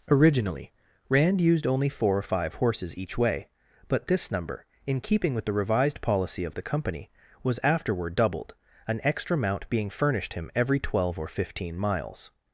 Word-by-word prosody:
Originally, 140 - +4 0.4
Rand 155 +9 +5
used 165 -2 +4
only 135 +2 +2
four 105 -8 +1
or - - 0
five 85 -5 -2
horses 110 -9 -1
each 95 -1 -7
way, 120 -2 +1 0.4
but - - -1
this 185 -1 +1
number, 90 -4 -5 0.2
in 135 -2 0
keeping 190 - +1
with 110 -2 -3
the 105 - -1
revised 110 +8 +1
policy 95 -4 0
of 85 - -6
the - - -5
Company, 150 +1 -4 0.3
was 125 -1 0
afterward 110 - +1
doubled, - - +1 0.3
an 110 0 -1
extra 155 +4 +1
mount 100 -8 -1
being 110 -4 0
furnished 145 +7 0
him 85 -2 -8
every 135 +3 +3
twelve 90 -7 -1
or 80 0 -5
fifteen 85 -1 -5
miles. 100 -1 -3
115 Hz, 170 wpm, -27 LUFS, 95-145 Hz, 0.4 s, Rand